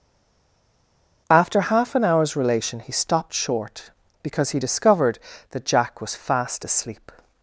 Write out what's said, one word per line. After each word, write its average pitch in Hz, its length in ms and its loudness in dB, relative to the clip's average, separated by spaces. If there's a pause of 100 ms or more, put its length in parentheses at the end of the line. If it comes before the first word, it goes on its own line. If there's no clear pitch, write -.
(1300)
After 175 300 4
half 226 340 0
an 233 100 2
hour's 160 320 2
relation 120 440 -2
he 110 120 -14
stopped - 420 -2
short, - 580 -6 (320)
because 147 280 -2
he 143 80 -2
discovered 135 640 2 (320)
that 127 140 -8
Jack - 360 0
was - 140 -8
fast - 500 -4
asleep. - 480 -6 (320)